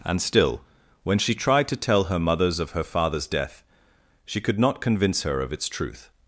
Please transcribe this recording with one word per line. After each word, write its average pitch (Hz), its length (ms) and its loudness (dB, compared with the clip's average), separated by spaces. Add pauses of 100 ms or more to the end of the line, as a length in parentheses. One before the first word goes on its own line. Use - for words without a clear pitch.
And 90 160 -2
still, 69 400 4 (420)
when 98 160 0
she - 140 0
tried 139 360 2
to 139 60 -2
tell 104 300 2
her 87 140 -2
mothers 82 400 2
of 80 120 -6
her 82 120 -4
father's 78 440 -2
death, - 360 -4 (640)
she - 160 -6
could 101 180 -2
not 127 220 0
convince 98 420 0
her 69 200 -2
of 65 120 -4
its - 160 -6
truth. - 400 -10 (180)